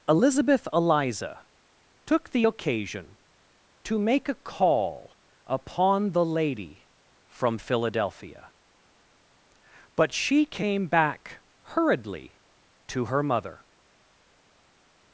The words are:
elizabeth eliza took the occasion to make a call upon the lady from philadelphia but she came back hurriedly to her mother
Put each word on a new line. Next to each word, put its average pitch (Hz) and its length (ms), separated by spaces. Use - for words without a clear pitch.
elizabeth 254 640
eliza 147 680
took 320 240
the 233 160
occasion 110 760
to 220 160
make 233 300
a 247 60
call 107 840
upon 190 680
the 175 120
lady 143 640
from 113 300
philadelphia 107 920
but 156 160
she 294 320
came 202 420
back 156 540
hurriedly 110 640
to 123 180
her 131 160
mother 110 440